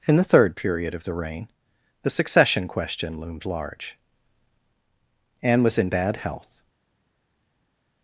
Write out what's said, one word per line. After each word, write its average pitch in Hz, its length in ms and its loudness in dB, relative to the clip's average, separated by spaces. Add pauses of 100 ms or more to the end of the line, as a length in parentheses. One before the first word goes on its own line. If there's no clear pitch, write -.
In 151 80 6
the 175 80 4
third 113 320 4
period 85 380 -4
of 85 100 -10
the 92 100 -6
reign 82 340 -8 (560)
the 139 60 -2
Succession - 580 2
question 80 520 -6
loomed 82 260 -12
large. 82 540 -8 (1400)
Anne 123 200 4
was 117 140 4
in 95 120 2
bad 95 280 -2
health. - 460 -10 (1400)